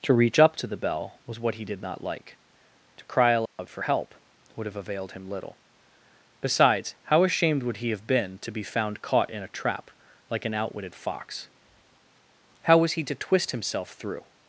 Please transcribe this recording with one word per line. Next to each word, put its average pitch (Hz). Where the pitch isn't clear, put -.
To 139
reach 120
up 156
to -
the 104
bell 92
was 113
what 113
he 107
did 98
not 92
like; -
to -
cry 120
aloud 113
for -
help -
would 110
have 104
availed 95
him 95
little; 95
besides, 123
how 165
ashamed 156
would 117
he 117
have 107
been 101
to -
be 107
found 107
caught -
in 107
a 92
trap, -
like 117
an 110
outwitted 107
fox! -
How 165
was 165
he 160
to 135
twist -
himself 104
through! 95